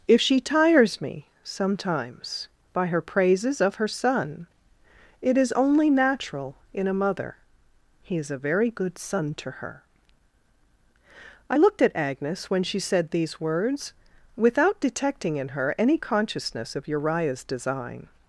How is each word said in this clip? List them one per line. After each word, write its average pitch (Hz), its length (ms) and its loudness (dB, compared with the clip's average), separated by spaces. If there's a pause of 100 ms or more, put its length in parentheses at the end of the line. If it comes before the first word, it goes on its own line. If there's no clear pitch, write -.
If 226 140 8
she 262 220 2
tires 311 600 4
me, 147 260 -10 (160)
sometimes, 175 1040 -6 (260)
by 180 140 -2
her 165 140 0
praises 190 600 2
of 196 140 2
her 214 120 -2
son, 170 600 -2 (760)
it 254 160 2
is 262 160 4
only 294 380 4
natural 262 680 0 (160)
in 190 140 -2
a 190 60 0
mother. 196 440 -2 (640)
He - 160 -4
is 147 140 -4
a 139 60 -4
very 170 340 0
good 185 260 -6
son 156 380 -4
to - 240 -10
her.' - 240 -14 (1700)
I 262 80 2
looked 381 240 4
at 240 160 4
Agnes 143 560 -4
when 185 140 0
she 196 160 -4
said 175 300 -2
these 165 280 -2
words, 175 540 -2 (420)
without 285 460 2
detecting 254 560 -2
in 131 120 -4
her 131 300 -2
any 277 180 4
consciousness 208 760 -4
of 143 140 -6
Uriah's 151 560 -2
design. 127 640 -6 (200)